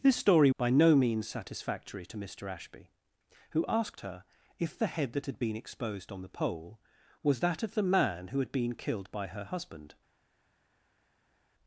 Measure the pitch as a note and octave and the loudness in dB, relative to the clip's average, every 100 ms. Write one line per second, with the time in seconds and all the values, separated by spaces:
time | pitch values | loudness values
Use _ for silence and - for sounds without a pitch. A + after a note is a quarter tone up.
0 | C4+ B3 - E3+ C#3+ - A#2+ C3 E3 D3 | 4 4 4 8 6 6 4 6 8 8
1 | B2 A2+ G#2 A#2+ F#2+ G#2+ - G2+ - G2+ | 4 0 -4 -8 -8 -8 -6 -6 -8 -10
2 | F2 G#2+ G2 - G2 F2+ - - F2 _ | -8 -10 -10 -10 -10 -10 -12 -18 -20 _
3 | _ _ _ - _ D#3 - A3 A3 - | _ _ _ -20 _ -4 0 -2 -4 -8
4 | G2 F2+ _ _ _ _ E3 - G#3+ - | -12 -12 _ _ _ _ -6 -2 -4 -2
5 | C3+ C#3 - A#2+ A2+ A2 - - A#2 G2+ | -2 -2 -6 -4 -2 -2 -8 -6 -6 -6
6 | - F#2+ F#2 - C#3+ E2+ E2+ A2 _ _ | -8 -10 -10 -4 -4 -4 -10 -18 _ _
7 | _ _ D3 C3 F3 E3 G#3+ - F#3+ F#3 | _ _ 0 2 0 -2 -4 -2 2 2
8 | B2 F2 F#2 C3+ B2+ C3+ A#2+ A#2+ - A2 | 2 -2 -4 -4 -2 -2 -2 -4 -4 -4
9 | F#2+ G#2 G2 G#2 G2+ F3+ - D2+ D2+ - | -6 -8 -6 -8 -8 -10 -10 -14 -16 -20
10 | _ _ _ _ _ _ _ _ _ _ | _ _ _ _ _ _ _ _ _ _
11 | _ _ _ _ _ _ | _ _ _ _ _ _